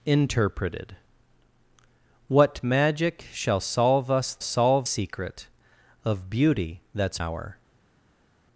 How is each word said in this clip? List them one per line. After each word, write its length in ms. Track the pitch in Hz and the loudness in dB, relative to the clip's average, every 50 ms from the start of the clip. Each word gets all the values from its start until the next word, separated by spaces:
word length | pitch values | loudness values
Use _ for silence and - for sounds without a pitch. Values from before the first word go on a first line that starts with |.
| _ | _
INTERPRETED 880 | 151 147 147 143 135 - 120 107 95 - - 101 87 - 85 - - - - _ _ _ _ _ _ _ _ _ _ _ _ _ _ _ _ _ _ _ _ _ _ _ _ _ | 2 2 2 2 2 2 0 0 0 0 -4 -6 -6 -6 -8 -12 -14 -18 -20 _ _ _ _ _ _ _ _ _ _ _ _ _ _ _ _ _ _ _ _ _ _ _ _ _
What 320 | _ 131 143 147 143 - - - | _ 4 6 6 4 2 -4 -2
magic 640 | 120 127 135 143 156 151 147 165 170 165 - - - | 0 2 2 2 0 0 0 -2 -4 -4 -6 -20 -16
shall 280 | - - - - 104 95 | -12 -6 -2 0 0 0
solve 500 | - - - 127 120 123 131 139 127 127 | -2 -2 0 2 4 4 4 2 2 0
us 260 | 135 131 127 - - _ | 0 0 0 -4 -10 _
solve 500 | - - - 123 120 127 135 139 123 | -10 -4 0 2 2 4 2 2 0
secret 640 | - - - 98 - - - 92 - - - - - _ _ _ _ _ _ _ _ _ _ _ | -2 -4 -4 -4 -6 -6 -8 -10 -10 -10 -14 -20 -20 _ _ _ _ _ _ _ _ _ _ _
Of 240 | 113 107 95 92 92 | -4 -4 -4 -6 -6
beauty 500 | 107 117 143 160 143 104 87 82 85 - _ _ - | -2 2 2 2 2 0 -4 -6 -8 -16 _ _ -4
that's 240 | 104 98 92 - | -2 -2 -2 -2
hour? 400 | - 85 82 82 82 80 - - _ _ _ _ _ _ _ _ _ _ _ _ _ _ _ _ _ _ _ _ | -4 -6 -6 -6 -6 -10 -12 -14 _ _ _ _ _ _ _ _ _ _ _ _ _ _ _ _ _ _ _ _